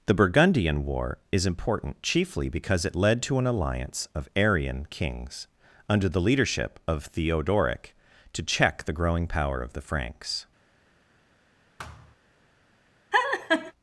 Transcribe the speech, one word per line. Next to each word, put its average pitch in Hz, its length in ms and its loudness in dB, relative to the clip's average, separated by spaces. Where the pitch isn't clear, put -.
The 107 80 6
Burgundian 95 680 4
war 65 360 -4
is 95 140 2
important 90 560 -2
chiefly 165 480 -2
because 85 380 -2
it - 100 -4
led 107 280 4
to 135 140 0
an 127 80 0
alliance 69 680 -4
of 73 200 -6
Arian 76 520 2
kings, 62 600 -6
under 101 180 2
the 90 140 2
leadership 107 680 0
of 78 180 -2
Theodoric, 80 880 0
to - 100 -8
check - 440 0
the 82 80 -2
growing 85 340 0
power 69 340 -2
of 58 120 -10
the 73 80 -8
Franks. - 640 -6